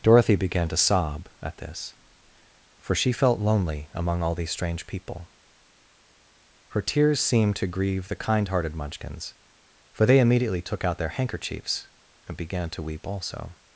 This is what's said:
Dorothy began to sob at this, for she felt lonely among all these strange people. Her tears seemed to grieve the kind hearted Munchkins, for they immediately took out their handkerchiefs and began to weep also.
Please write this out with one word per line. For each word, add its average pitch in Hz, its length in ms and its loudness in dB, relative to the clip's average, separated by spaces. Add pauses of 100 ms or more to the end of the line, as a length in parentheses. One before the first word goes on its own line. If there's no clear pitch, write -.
Dorothy 113 320 8
began 87 340 0
to 82 80 -2
sob 78 520 0 (140)
at 78 140 -8
this, - 380 -14 (840)
for - 160 -2
she - 160 0
felt 123 280 2
lonely 92 540 0
among 87 300 0
all 85 100 0
these 82 180 -4
strange 85 360 -4
people. 87 400 -10 (1400)
Her 107 120 -2
tears 147 380 2
seemed 110 380 2
to 95 100 -2
grieve 95 400 -2
the 92 80 -4
kind 107 320 0
hearted 82 280 -2
Munchkins, 73 600 -10 (560)
for - 140 2
they 131 140 6
immediately 120 420 2
took - 220 -6
out 87 140 -2
their 80 120 -4
handkerchiefs - 760 -6 (400)
and 80 80 -8
began 85 360 -4
to 82 120 -8
weep 78 220 -8
also. 90 460 -8 (240)